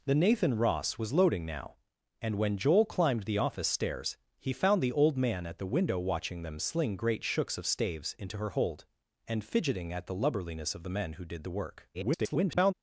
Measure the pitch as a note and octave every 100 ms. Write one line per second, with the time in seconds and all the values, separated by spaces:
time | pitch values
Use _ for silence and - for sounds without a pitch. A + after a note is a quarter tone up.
0 | - D3 F#3 A#3 D3+ A2 A2+ D#2 - -
1 | G#2+ D3 F#3 F#2+ D#2+ D2 - - _ _
2 | _ _ A2+ G#2 G#2 G2+ C#3 F#3 A3 -
3 | D#3+ A#2+ G2+ G2+ C3 - E2+ - F#2 C2+
4 | C2+ - _ _ C3 C3 F#3+ G3+ B2+ C#3+
5 | D#3 C3 B2+ F#2 E2+ E2 F#2+ C#3 F3 F#2
6 | F#2 E2 - F2 E2 D#2 - E3 C3+ F#2+
7 | A2+ A2+ - - C#3 - - - G#2+ D#2+
8 | D2 - F#2+ G2+ G#2 C#3+ G2 D2+ - _
9 | _ _ - A2+ - A#3 D3+ G2 E2+ F2
10 | - F#2 C3+ A2+ E2+ D#2+ D#2 F2+ F2 G2
11 | E2+ D#2+ E2+ E2+ F2 F2+ E2 - _ F2
12 | F#2 - G#3 D3+ D#3 F3 G3 F#3+